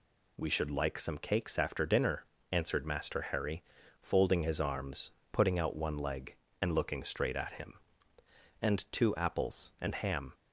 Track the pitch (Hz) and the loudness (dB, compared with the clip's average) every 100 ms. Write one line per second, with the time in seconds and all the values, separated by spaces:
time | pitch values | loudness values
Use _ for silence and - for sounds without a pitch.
0 | _ _ _ - 78 - 73 71 78 - | _ _ _ -6 -2 0 0 2 0 0
1 | - 76 - 107 - - 76 - 80 117 | -4 -6 0 -2 0 -2 -2 0 2 4
2 | 131 73 - _ _ 87 80 76 76 73 | 2 -2 -8 _ _ -2 0 -2 -2 -4
3 | - 71 - 69 71 82 _ - - _ | -2 -4 -4 -4 -4 -6 _ -20 -20 _
4 | - 95 95 90 80 78 73 69 69 67 | 2 4 6 4 2 0 0 -2 -6 -8
5 | - _ _ - 95 87 80 - 78 73 | -10 _ _ 2 4 4 0 -2 -2 -2
6 | 71 67 65 - _ _ 92 78 - 69 | -2 -4 -10 -18 _ _ 2 2 0 -6
7 | - - 69 65 - - - - _ _ | -6 -2 -2 -2 -6 -8 -12 -14 _ _
8 | _ - _ - - _ 107 104 - - | _ -20 _ -20 -20 _ 2 2 0 2
9 | 113 - 85 - 62 - - _ 90 - | 2 4 0 0 -2 -4 -10 _ -4 -2
10 | 104 80 67 - _ | -2 -2 -4 -14 _